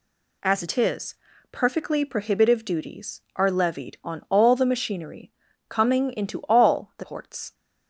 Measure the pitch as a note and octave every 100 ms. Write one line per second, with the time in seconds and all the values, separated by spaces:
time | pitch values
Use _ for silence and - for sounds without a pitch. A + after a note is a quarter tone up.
0 | _ _ _ _ F#3+ G3 F3 - G#3+ C#3
1 | - - _ _ _ - B3 D#4 - D4+
2 | C#4+ G#3 G3+ G3 A3 A#3 A3 E3 D3+ -
3 | - - _ - F#3+ F#3 F3 E3 B2 -
4 | E3 D#3+ _ G3+ A#3 B3 B3+ B3 - F#3
5 | D3+ - - _ _ _ _ - A3+ C4
6 | C4+ - G3+ - - A#3 G#3 B2 - -
7 | - - _ - - _ _ _